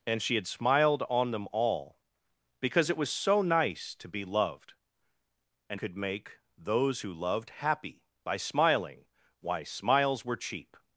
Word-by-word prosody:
And 115 -1 0
she 120 - +2
had 105 -5 -1
smiled 145 +7 +4
on 125 0 +2
them 105 -3 -5
all, 110 -10 -1 0.6
because 155 +5 +3
it 175 - +1
was 150 -4 -1
so 200 +1 +3
nice 165 - +1
to - - -15
be 100 -1 -6
loved, 105 +3 -2 1.0
and - - -6
could 90 - -7
make 100 0 -6 0.2
those 135 -1 0
who 100 -4 -7
loved 90 +7 -3
happy 155 +1 -3 0.2
by - - -2
smiling, - - +2 0.3
why, - - -3
smiles 135 -3 +2
were 120 0 -3
cheap! - - -9
120 Hz, 155 wpm, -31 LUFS, 100-145 Hz, 1.0 s, smiled